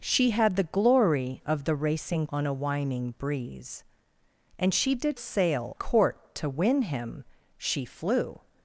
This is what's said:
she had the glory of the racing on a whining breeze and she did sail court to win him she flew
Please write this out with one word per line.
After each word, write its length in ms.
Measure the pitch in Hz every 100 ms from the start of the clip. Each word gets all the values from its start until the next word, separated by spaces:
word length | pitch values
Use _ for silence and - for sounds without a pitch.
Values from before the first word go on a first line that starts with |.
she 280 | - - 247
had 240 | 214 220
the 80 | 185
glory 760 | 170 190 226 262 196 143 127 131
of 200 | - 151
the 100 | 139
racing 520 | 147 151 156 - 165 151
on 180 | 147 143
a 60 |
whining 600 | 135 143 143 139 127 123 -
breeze 640 | 139 143 123 131 120 - - _ _ _ _ _ _ -
and 160 | 185
she 220 | - 262
did 240 | 254 294 294
sail 580 | - - 175 139 110 -
court 560 | - 233 151 - _ -
to 120 | 151
win 360 | 135 196 285
him 420 | 202 131 117 117 - - _ _
she 260 | - 156
flew 560 | 123 - 123 165 120 - _ _